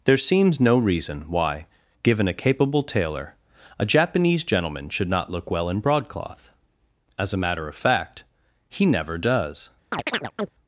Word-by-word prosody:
There 135 0 +6
seems 185 +3 +4
no 125 0 +6
reason 80 -8 -2
why, 80 -2 -2 0.3
given 110 -4 +3
a 90 - -1
capable 135 +7 +1
tailor, 100 - -4 0.4
a - - -1
Japanese 170 - +3
gentleman 80 - -2
should 100 +1 -2
not 90 -1 -1
look 85 -1 -8
well 85 +1 -1
in 95 +3 -2
broadcloth. 145 +5 -3 0.7
As 100 +1 -1
a 95 - -2
matter 85 -3 -2
of 75 - -12
fact, - - 0 0.4
he - - 0
never 85 +2 0
does. 120 +2 -2
100 Hz, 145 wpm, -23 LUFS, 85-135 Hz, 0.7 s, There